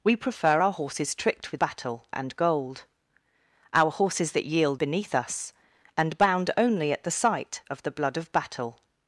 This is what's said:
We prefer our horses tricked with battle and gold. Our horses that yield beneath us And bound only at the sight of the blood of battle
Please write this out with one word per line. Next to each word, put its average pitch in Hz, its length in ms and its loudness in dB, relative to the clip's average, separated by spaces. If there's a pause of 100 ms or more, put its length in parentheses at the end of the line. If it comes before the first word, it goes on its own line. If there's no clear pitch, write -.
We 226 120 4
prefer 165 480 2
our 196 120 4
horses 147 420 -6
tricked - 380 -4
with 147 100 -2
battle 123 540 -4
and 131 240 -8
gold. 143 500 0 (880)
Our 156 180 6
horses 180 400 0
that - 140 0
yield 151 360 2
beneath 156 360 -2
us - 380 -4 (460)
And 160 200 0
bound 185 380 2
only 202 360 2
at - 100 -4
the 175 80 -4
sight - 520 -2 (100)
of 135 100 -8
the 147 100 -4
blood 139 240 -2
of 165 160 -8
battle 120 480 -4 (280)